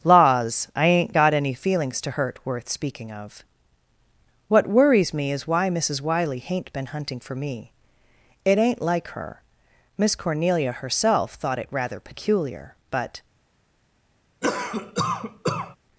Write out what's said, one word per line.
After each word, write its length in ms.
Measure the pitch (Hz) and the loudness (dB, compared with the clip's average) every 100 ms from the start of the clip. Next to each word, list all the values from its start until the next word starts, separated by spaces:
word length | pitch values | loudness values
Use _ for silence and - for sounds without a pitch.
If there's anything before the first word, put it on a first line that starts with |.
Laws, 640 | 165 180 147 127 117 - - | 8 8 8 4 0 -6 -6
I 120 | - 165 | 0 4
ain't 260 | 175 170 | 4 2
got 220 | 160 151 | 4 4
any 200 | 151 143 | 4 0
feelings 460 | 127 190 185 135 - | -2 -2 0 -2 -4
to 80 | - | -6
hurt 280 | 131 127 - - | -4 -4 -4 -8
worth 240 | 123 - | -8 -8
speaking 420 | - 147 - 113 | -6 -6 -6 -12
of. 320 | 107 104 - _ _ _ _ _ _ _ _ _ _ _ | -12 -14 -16 _ _ _ _ _ _ _ _ _ _ _
What 220 | 214 - | 4 6
worries 420 | 214 285 226 170 | 4 6 6 2
me 200 | 151 139 | -2 -4
is 160 | 143 151 | -4 -2
why 240 | 165 190 | 0 0
Missus 280 | 170 - 139 | -2 -4 -4
Wiley 380 | 147 165 165 127 | -2 -2 -2 -4
hain't 340 | - 180 - | -4 -6 -4
been 160 | 139 135 | -8 -6
hunting 320 | 151 143 123 | -8 -8 -10
for 140 | - | -8
me. 380 | 131 131 117 - _ _ _ _ _ _ _ 190 | -6 -6 -6 -12 _ _ _ _ _ _ _ 2
It 140 | 196 | 4
ain't 200 | 233 240 | 2 0
like 280 | 165 175 - | -2 -2 -4
her." 340 | - 80 - _ _ _ _ _ - | -12 -12 -14 _ _ _ _ _ -2
Miss 160 | 208 | -2
Cornelia 580 | - 175 151 175 170 131 | 0 -2 0 0 0 -2
herself 640 | 117 127 - 220 185 95 | -4 -6 0 2 2 -2
thought 240 | - 143 127 | -6 -4 -4
it 80 | - | -4
rather 280 | 135 123 98 | -6 -6 -8
peculiar, 760 | - 127 - 208 143 78 73 _ _ | -14 -8 0 0 0 -8 -16 _ _
but 300 | 127 120 - _ _ _ _ _ _ _ _ _ _ _ _ - - - 220 - - - - - - - - - - _ | -6 -6 -12 _ _ _ _ _ _ _ _ _ _ _ _ -4 -4 -6 -8 -6 -4 -4 -4 -8 -6 -6 -6 -10 -16 _